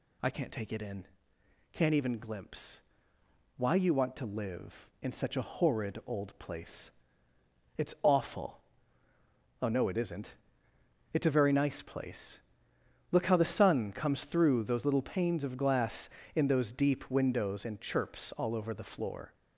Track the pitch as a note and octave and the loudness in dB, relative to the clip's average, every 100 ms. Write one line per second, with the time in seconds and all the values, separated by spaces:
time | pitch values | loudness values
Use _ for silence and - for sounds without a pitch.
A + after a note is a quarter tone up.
0 | _ _ C3 - C3 - A2 A2 G#2 G2+ | _ _ -6 -4 -8 -8 -6 -6 -6 -10
1 | - _ _ _ _ _ _ - D#3 D3+ | -12 _ _ _ _ _ _ -2 2 2
2 | B2+ A#2 A2 G#2 F#2 - - - _ _ | 0 -4 -6 -10 -10 -14 -14 -16 _ _
3 | _ _ _ _ _ - B2 F3+ F#3 C3+ | _ _ _ _ _ -4 0 2 4 2
4 | B2+ - A#2 G#2 G2+ F2+ G#2 - - _ | 0 -2 -6 -4 -4 -6 -10 -16 -20 _
5 | C3 - C3 C3+ A#2 - E3+ A2 G2+ G2 | -6 -4 -2 -2 -6 0 2 2 -2 -6
6 | - A2 G2+ - - E2+ E2 - - _ | -8 -6 -6 -12 -10 -10 -8 -12 -12 _
7 | _ _ _ _ _ _ _ - C#3+ - | _ _ _ _ _ _ _ -6 -6 2
8 | D3+ C#3 - - C#2 - _ _ _ _ | 4 4 2 -8 -8 -12 _ _ _ _
9 | _ _ _ _ _ _ A#2+ A#2+ A2 F#2 | _ _ _ _ _ _ 0 2 2 0
10 | A2 F#2 - - _ _ _ _ _ _ | -2 -6 -12 -18 _ _ _ _ _ _
11 | _ D#3 E3 C#3+ C#3+ C#3 C#3+ - - - | _ 0 2 4 6 4 2 -2 -10 -12
12 | - - - - _ _ _ _ _ _ | -10 -10 -10 -12 _ _ _ _ _ _
13 | _ F3 F3 F3+ E3 - G3+ C#3+ G#2 - | _ 2 4 4 4 6 6 6 0 -2
14 | D3+ C#3 - E3+ D#3+ B2 G#2+ A#2+ C3+ C#3 | -2 -2 -2 4 4 4 2 0 2 0
15 | - F#3+ F3 E3+ C3+ C3 C#3 C3 A2+ - | 0 -2 0 0 -4 -2 0 2 0 -2
16 | - - - - C#3 C3 A2+ - C#3+ C3+ | -4 -8 -4 0 4 4 2 2 2 2
17 | - C3 C3 A#2+ G2+ G2 A#2 G#2+ - C#3 | 0 2 2 2 0 -2 -6 -8 -2 -2
18 | G2 - - - A#2+ A2+ G#2+ G#2+ G#2+ - | -2 -8 -10 -4 -2 -2 -4 -8 -10 -6
19 | G#2+ F#2 - _ _ | -6 -6 -12 _ _